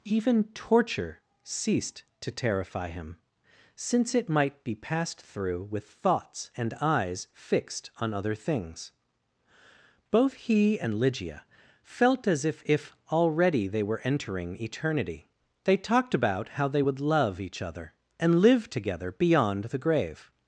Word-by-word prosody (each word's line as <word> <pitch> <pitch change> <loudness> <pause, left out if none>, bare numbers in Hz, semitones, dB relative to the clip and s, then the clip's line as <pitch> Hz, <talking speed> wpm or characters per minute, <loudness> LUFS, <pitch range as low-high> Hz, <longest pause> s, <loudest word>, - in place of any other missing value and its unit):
Even 220 +1 +2
torture 230 - +1 0.2
ceased - - -2 0.2
to - - -6
terrify 95 -5 -3
him, 85 0 -12 0.6
since 240 +1 0
it 240 -7 +1
might 140 -2 +1
be 115 - -4
passed 160 +9 -4
through 95 -1 -5
with 105 -1 -6
thoughts - - -2
and 115 -2 -3
eyes 115 - 0
fixed - - -3
on 115 -1 -2
other 105 +2 -2
things. 110 - -5 1.2
Both 255 +5 +4
he 215 -4 +3
and 110 -2 -2
Lygia 105 - -1 0.4
felt 250 -1 +2
as 160 -7 +2
if 155 -1 -2
if 150 0 0 0.2
already 165 - +3
they 105 +2 -1
were 110 +2 -3
entering 95 -10 -3
eternity; 115 - -4 0.4
they 190 0 +6
talked 245 +6 +2
about 95 -2 0
how 140 -1 -1
they 145 +1 +1
would 140 -1 +1
love 145 - +2
each 95 -3 -8
other - - -9 0.3
and 170 +1 +5
live 230 +3 +6
together 90 -3 -4
beyond 115 - +3
the 125 +4 -4
grave. 130 - -1
140 Hz, 140 wpm, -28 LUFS, -, 1.2 s, they